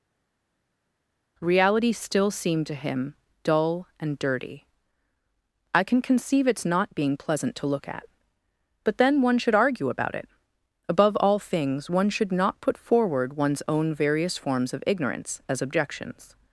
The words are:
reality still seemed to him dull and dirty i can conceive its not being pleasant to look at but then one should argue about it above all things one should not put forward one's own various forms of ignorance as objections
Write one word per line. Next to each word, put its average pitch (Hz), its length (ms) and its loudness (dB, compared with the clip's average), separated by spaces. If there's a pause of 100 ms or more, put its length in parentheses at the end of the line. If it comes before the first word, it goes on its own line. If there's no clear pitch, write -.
(1400)
reality 196 520 2
still 202 400 0
seemed 160 360 -2
to 156 60 -8
him 139 420 -6 (280)
dull 160 440 0 (120)
and 151 180 -4
dirty 135 480 -4 (1080)
i 190 100 4
can 247 180 2
conceive 262 460 2
its 220 180 -2
not 175 300 0
being 143 200 0
pleasant 139 400 -4
to 147 120 -6
look 139 200 -4
at - 180 -12 (800)
but 214 140 0
then 269 240 4
one 247 160 2
should 233 160 2
argue 214 360 2
about - 260 -4
it - 120 -10 (600)
above 202 280 4
all 202 200 4
things 147 540 -4
one 190 200 2
should 196 220 -2
not 185 300 0
put - 160 -2
forward 143 560 0
one's 143 340 0
own 156 260 0
various 151 440 0
forms 127 360 -2
of 135 140 -8
ignorance - 600 -4
as 135 140 -4
objections - 720 -6 (180)